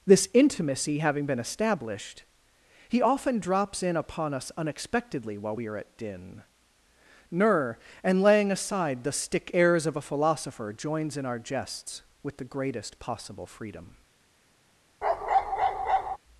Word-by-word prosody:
This 195 0 +8
intimacy 150 - +4
having 145 -2 +1
been 140 -3 -1
established, 210 - -3 0.7
he 240 +1 +2
often 270 -3 +3
drops 195 +1 0
in 180 -2 0
upon 155 0 -3
us 130 -1 -6
unexpectedly 155 - -4
while 105 +1 -5
we 115 +1 -6
are 105 0 -7
at - - -12
din 95 -5 -12 0.9
ner, 170 - +3 0.2
and 185 +1 +4
laying 210 -1 +7
aside 185 - -1
the 145 - -3
stick 180 +3 -2
airs 175 -2 +5
of 155 -1 -2
a - - -2
philosopher 145 -7 -1
joins 155 +4 -4
in 140 - -5
our 120 -1 -4
jests 120 -2 -7 0.2
with 140 -1 -8
the 135 - -10
greatest 135 +1 -6
possible - - -9
freedom. - - -15
155 Hz, 130 wpm, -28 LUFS, 130-190 Hz, 0.9 s, This